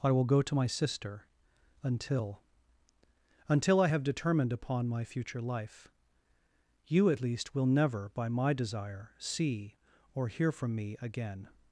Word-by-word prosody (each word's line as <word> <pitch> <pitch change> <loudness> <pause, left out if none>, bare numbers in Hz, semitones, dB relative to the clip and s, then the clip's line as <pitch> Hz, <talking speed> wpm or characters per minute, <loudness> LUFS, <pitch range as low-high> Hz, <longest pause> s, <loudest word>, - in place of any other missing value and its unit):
I 135 - +5
will 130 0 +5
go 140 +3 +6
to 140 - -2
my 135 -2 +3
sister 105 -6 -3 0.6
until 120 -5 -2 1.1
until 190 +6 +6
I 185 - +6
have 160 -4 +2
determined 140 -2 +1
upon 120 0 -2
my 115 0 -2
future 120 +1 -7
life. 115 -2 -7 1.0
You, 185 +6 +6
at 145 - +1
least, 120 +2 -3
will 135 -1 +2
never, 130 -7 +3
by 120 -2 -3
my 125 +5 +2
desire, 105 -4 -6
see 110 -10 -3 0.4
or 130 -2 -2
hear 160 +8 +1
from 125 -6 -4
me 105 -1 -6
again. 110 -4 -7
125 Hz, 150 wpm, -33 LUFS, 110-140 Hz, 1.1 s, go